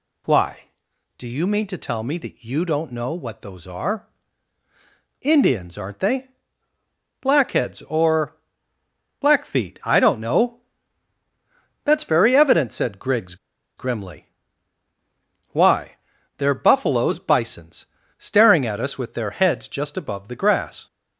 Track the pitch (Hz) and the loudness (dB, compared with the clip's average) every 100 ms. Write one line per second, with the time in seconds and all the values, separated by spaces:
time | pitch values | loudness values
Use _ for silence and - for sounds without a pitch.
0 | _ _ - 147 76 - _ _ _ _ | _ _ 0 2 2 -8 _ _ _ _
1 | _ _ 120 127 180 208 208 180 - 113 | _ _ -8 -4 -2 -2 -4 -8 -6 -4
2 | 113 165 113 _ 110 139 170 151 165 120 | -4 -6 -8 _ -6 -4 -2 -2 -4 -6
3 | 120 170 131 - 107 92 90 90 139 208 | -6 -6 -8 -10 -12 -12 -10 -6 -4 -4
4 | _ _ _ _ _ _ _ _ _ _ | _ _ _ _ _ _ _ _ _ _
5 | _ _ 277 311 190 107 87 104 101 - | _ _ 2 4 4 0 -4 -8 -10 -2
6 | 196 262 - _ _ _ _ _ _ _ | -2 -2 -6 _ _ _ _ _ _ _
7 | _ _ 262 285 - 156 110 92 - 156 | _ _ 0 2 2 0 -2 -8 -4 0
8 | 165 160 143 _ _ _ _ _ _ _ | 2 2 -2 _ _ _ _ _ _ _
9 | _ _ 285 285 - 131 92 - 117 147 | _ _ 2 2 2 -2 -2 -8 0 4
10 | 226 117 113 147 240 _ _ _ _ _ | 4 0 0 0 0 _ _ _ _ _
11 | _ _ _ _ _ _ _ _ - 302 | _ _ _ _ _ _ _ _ -2 0
12 | - 160 220 262 285 190 123 - 127 92 | 2 2 4 4 4 2 2 -2 -4 -4
13 | 127 127 90 90 _ _ _ _ 131 113 | -2 -2 -2 -18 _ _ _ _ -4 -4
14 | 95 73 _ _ _ _ _ _ _ _ | -6 -12 _ _ _ _ _ _ _ _
15 | _ _ _ _ _ 147 185 98 73 _ | _ _ _ _ _ 2 4 2 -4 _
16 | _ _ _ _ 143 123 202 269 160 123 | _ _ _ _ -2 2 2 2 2 0
17 | 131 120 - 139 117 - 80 - - _ | 0 -2 0 0 0 -10 -12 -18 -18 _
18 | _ _ - 202 226 175 120 104 131 - | _ _ 0 4 6 4 0 -2 -4 -4
19 | 120 - 107 - 185 120 - - 147 - | -6 -4 -6 0 0 0 -6 -6 -6 -6
20 | 139 101 101 123 196 156 80 - - _ | -6 -8 -8 -2 0 0 -2 -12 -14 _
21 | _ | _